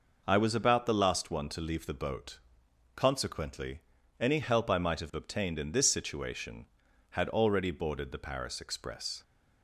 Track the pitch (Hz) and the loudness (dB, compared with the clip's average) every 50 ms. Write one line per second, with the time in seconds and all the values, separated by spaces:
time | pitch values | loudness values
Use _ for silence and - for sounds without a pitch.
0 | _ _ _ _ _ - 95 104 110 110 110 113 98 123 120 120 - - 110 101 | _ _ _ _ _ 4 4 6 6 4 2 4 6 6 4 6 4 2 4 6
1 | 98 92 87 - - - 85 76 73 76 - 85 82 80 80 78 - - 76 67 | 6 4 4 2 -2 -2 -4 -4 -4 -4 -6 -6 -2 -2 -2 -2 -4 -6 -6 -4
2 | 73 69 65 60 - - - - _ _ _ _ _ _ _ _ _ _ _ - | -4 -4 -4 -6 -10 -14 -18 -18 _ _ _ _ _ _ _ _ _ _ _ 2
3 | - 135 143 - - - - - 80 69 - - 67 65 67 - _ _ _ _ | 2 2 2 2 -4 -6 -4 -6 -6 -6 -6 -6 -8 -8 -8 -10 _ _ _ _
4 | _ _ _ _ 117 127 151 156 120 - 120 113 107 - 98 90 87 85 82 - | _ _ _ _ 0 2 2 0 2 2 2 2 4 2 2 2 2 0 0 -2
5 | 85 73 - 78 - - - 107 101 90 80 76 73 76 85 127 143 - - - | -4 -6 -8 -8 -8 -6 -4 -2 -2 -2 -2 -2 -4 0 2 4 4 4 2 2
6 | - - - 71 67 64 62 - - - 57 58 58 _ _ _ _ _ _ _ | -4 -4 -6 -6 -6 -6 -6 -8 -10 -10 -12 -14 -16 _ _ _ _ _ _ _
7 | _ _ - 90 90 - - 110 113 107 101 95 92 92 78 - 85 78 73 69 | _ _ -2 -2 -2 0 2 4 4 4 4 2 2 0 -2 -2 -2 -2 -2 -2
8 | 71 67 71 71 - 69 69 65 62 60 - - - - - - - 60 - - | -6 -6 -8 -10 -8 -8 -6 -6 -6 -6 -8 -10 -8 -10 -10 -8 -8 -10 -10 -6
9 | - - - - - _ _ _ _ _ _ _ | -8 -8 -8 -8 -14 _ _ _ _ _ _ _